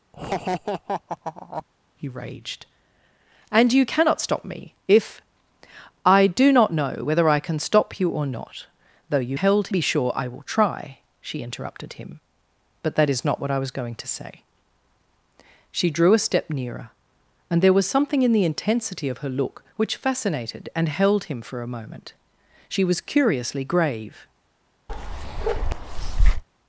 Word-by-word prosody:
he - - -7
raged. - - -10 0.8
"And 230 +2 +6
you 265 +1 +6
cannot 315 +5 +2
stop - - -2
me, - - -12
if" 210 +2 +4 0.9
"I 195 +1 +8
do 265 +9 +5
not 235 -8 +6
know 150 -4 -2
whether 160 +2 +3
I 150 -1 +5
can 155 +1 -4
stop 210 +8 +2
you 180 -3 +1
or 150 -2 -3
not, 130 -4 -9 0.4
though 140 -4 +1
you 135 +2 -4
held 195 +7 +2
be 190 -3 +1
sure 125 -5 +1
I 125 - -3
will 125 +4 -12
try," 165 -7 -1 0.2
she - - -7
interrupted - - -9
him, - - -14 0.6
"but - - -3
that 150 -2 +4
is 130 -3 -1
not 145 - 0
what 140 0 -3
I 135 - 0
was 135 -1 -4
going 120 -3 -6
to - - -11
say." - - -7 1.3
She 175 - +1
drew 170 +6 +5
a 225 - +6
step - - 0
nearer, 130 -5 -6 0.6
and 170 0 +2
there 190 0 +7
was 195 -1 +3
something 280 0 +2
in 240 -2 +4
the 205 -5 +4
intensity 190 -1 -2
of 125 -2 -5
her 140 - -5
look 130 +1 -4
which 220 - 0
fascinated 200 - -3
and 165 -1 +1
held 195 +5 +2
him 135 -8 -7
for 125 0 -9
a 120 - -8
moment. 115 -3 -11 0.5
She 195 -1 0
was 180 -1 +1
curiously 140 - 0
grave. 135 -9 -2
170 Hz, 150 wpm, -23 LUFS, 135-210 Hz, 1.3 s, I